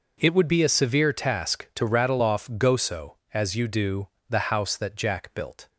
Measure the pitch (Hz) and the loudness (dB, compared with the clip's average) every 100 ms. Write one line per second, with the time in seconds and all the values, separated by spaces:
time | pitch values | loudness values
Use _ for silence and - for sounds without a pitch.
0 | _ _ 156 175 160 170 160 - 127 143 | _ _ 4 4 4 4 2 2 2 2
1 | 151 - 139 104 80 - - - 117 117 | 2 0 -2 -2 -4 -8 -10 -4 0 2
2 | 127 131 110 107 - 107 127 131 - 82 | 2 2 2 0 -4 0 2 2 -2 -6
3 | 73 _ _ 107 101 104 117 107 101 98 | -12 _ _ -4 -2 -2 -2 0 -2 -2
4 | 98 _ _ 110 - 107 98 - 101 104 | -8 _ _ -2 0 -2 -2 -6 -6 -4
5 | 110 92 - - 71 - - | -4 -4 -6 -10 -10 -14 -20